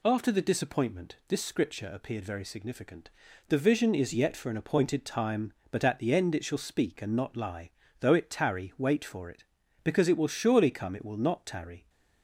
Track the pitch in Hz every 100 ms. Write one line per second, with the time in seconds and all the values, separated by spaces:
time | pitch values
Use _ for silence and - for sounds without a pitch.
0 | 214 247 - 190 - 185 143 - 123 92
1 | 85 - _ 196 - - 151 - 98 98
2 | - 110 95 101 92 110 104 127 95 87
3 | - _ - - _ 147 175 233 226 165
4 | 120 113 151 - 131 107 - 147 127 139
5 | - - 110 110 110 _ _ 117 135 123
6 | 113 160 180 151 - 143 - - 107 -
7 | 104 113 131 117 104 85 85 _ _ _
8 | 127 170 - - 143 92 92 - 131 143
9 | - 95 87 - _ _ _ _ 165 165
10 | 175 156 151 - 220 254 151 - 95 98
11 | 104 104 139 175 - 95 85 87 _ _
12 | _ _